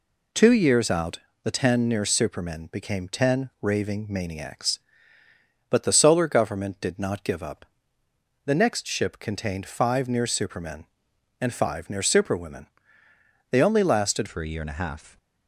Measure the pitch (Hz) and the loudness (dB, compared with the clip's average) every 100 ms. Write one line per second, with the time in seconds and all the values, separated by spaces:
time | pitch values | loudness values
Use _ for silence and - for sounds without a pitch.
0 | _ _ _ - 226 240 156 120 110 87 | _ _ _ 6 6 8 4 4 2 0
1 | 82 - _ _ 113 - 127 120 117 113 | -2 -8 _ _ -6 0 2 2 0 0
2 | 101 - 113 - 85 80 82 104 - 98 | -2 0 0 -2 -8 -10 -10 -12 -8 -8
3 | 90 - 127 127 131 _ 104 104 101 101 | -8 0 0 0 -4 _ -2 0 -2 -6
4 | 107 98 87 78 69 - - - _ _ | -4 -6 -6 -8 -12 -6 -6 -6 _ _
5 | _ _ _ _ _ _ _ 120 - - | _ _ _ _ _ _ _ 0 2 6
6 | 151 170 160 120 107 101 98 95 98 87 | 6 6 4 2 2 -2 -6 -4 -6 -4
7 | 98 101 - 87 80 73 - _ _ _ | -6 -4 -4 -6 -8 -14 -20 _ _ _
8 | _ _ _ _ - 147 233 - - - | _ _ _ _ -2 2 2 0 -8 -4
9 | 98 - - 101 107 95 95 - 120 127 | -4 -4 -8 -4 -4 -6 -8 -2 0 0
10 | 123 120 120 - 101 92 85 78 - _ | 0 -2 -2 -4 -6 -6 -10 -12 -18 _
11 | _ _ _ _ 123 - 113 82 - 101 | _ _ _ _ -6 -2 -2 -2 -8 -4
12 | - 202 208 95 85 71 80 _ _ _ | 2 2 2 -4 -4 -14 -18 _ _ _
13 | _ _ _ _ _ 127 180 220 185 110 | _ _ _ _ _ 4 4 4 4 2
14 | 101 - 104 - 80 80 76 76 90 71 | 2 -2 -4 -6 -6 -6 -8 -6 -6 -6
15 | - _ _ _ | -16 _ _ _